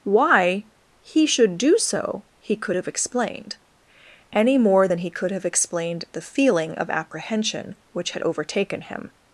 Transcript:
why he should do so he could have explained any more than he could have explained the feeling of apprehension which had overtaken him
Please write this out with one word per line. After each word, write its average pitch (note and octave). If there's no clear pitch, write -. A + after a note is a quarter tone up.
why G#3
he -
should A3
do D4
so -
he -
could G#3
have F#3
explained -
any A#3+
more F#3+
than F3+
he F3
could F3+
have F#3+
explained E3+
the D#3+
feeling E3+
of -
apprehension -
which F3
had -
overtaken E3+
him -